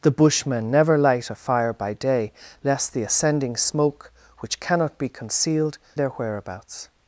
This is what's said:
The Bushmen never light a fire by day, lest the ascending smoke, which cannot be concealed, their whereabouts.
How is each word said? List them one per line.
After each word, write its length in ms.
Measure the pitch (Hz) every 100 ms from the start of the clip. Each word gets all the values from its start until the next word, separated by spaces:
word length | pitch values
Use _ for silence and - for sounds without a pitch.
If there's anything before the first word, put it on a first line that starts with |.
The 80 | 151
Bushmen 600 | 135 156 - 139 120 110
never 260 | 143 156 151
light 320 | 139 123 -
a 60 |
fire 380 | 107 - 123 117
by 200 | 110 101
day, 400 | 104 135 127 107 - - -
lest 300 | 139 139 -
the 100 | 135
ascending 520 | 107 - 156 147 127
smoke, 560 | 117 - 151 151 - - _ - _
which 200 | 117 -
cannot 380 | - 175 156 _
be 120 | 131
concealed, 680 | - 113 - 165 156 156 - _
their 160 | - 139
whereabouts. 800 | 131 117 104 95 92 - - - _